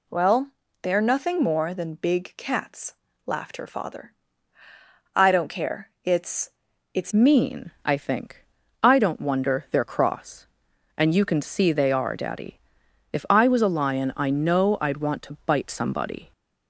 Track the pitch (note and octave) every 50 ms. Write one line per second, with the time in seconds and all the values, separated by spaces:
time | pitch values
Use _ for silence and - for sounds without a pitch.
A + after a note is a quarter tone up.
0 | _ _ - F3 F3+ F#3+ A3 B3+ C#4 C#4 _ _ _ _ _ _ - F#3 F#3 G#3
1 | G#3+ A#3 B3+ C#4 - F4 F4+ F4+ C4 E3+ D#3 D#3 D#3 E3+ F#3 F#3 E3+ D#3+ D#3 -
2 | - E3+ F3+ F3+ F3+ - _ - - C4+ C4+ G3 - - - - - - _ _
3 | _ _ _ _ _ - - - - - - - - - - - - - - -
4 | - - _ _ _ _ _ _ _ _ _ _ - - - - _ _ _ _
5 | _ _ _ F#3+ F#3+ F#3+ F#3 F3+ D#3+ - - F#3 D#3+ - - G3+ G3+ _ _ _
6 | _ F3+ F3+ F3 F3 - - - - - _ _ _ _ _ _ _ _ _ F#3
7 | F3 - - G#3 A#3 C#4+ D4+ B3 E3 - - C#2+ - E3+ _ _ _ - C#3+ C#3
8 | - - C3 - - - - - _ _ _ _ _ _ _ _ - A#3+ C4 C#4
9 | A3+ F3 D#3 - D3 C#3+ C3+ C3 C3 C#3 C3 C3+ - _ - C#3+ A#2+ - - -
10 | C3+ A#2 - - - - - - - _ _ _ _ _ _ _ _ _ _ -
11 | D#3 D#3+ E3 G3 G3+ - E3+ D3+ C#3+ - - - G3 E3+ D3+ D3+ C#3 C3+ C3+ C3
12 | B2 A2 A2 - - A1+ - - - - - _ _ _ _ _ _ _ _ _
13 | _ _ - D3+ - - G3 G#3+ A#3+ C4 B3+ A#3+ A3 G3 E3+ D#3 C#3+ C#3 C3+ C3+
14 | C3+ C3 - - C#3+ C3+ C#3 C#3+ D3+ E3 F3 F#3 F#3+ G3+ G#3 - - D3 C#3+ D3
15 | D3 D3 D3 D3 - - D3+ _ _ - D3+ C3+ - - - - A#2+ B2+ C3+ -
16 | A#1+ - G1+ - - - _ _ _ _ _ _ _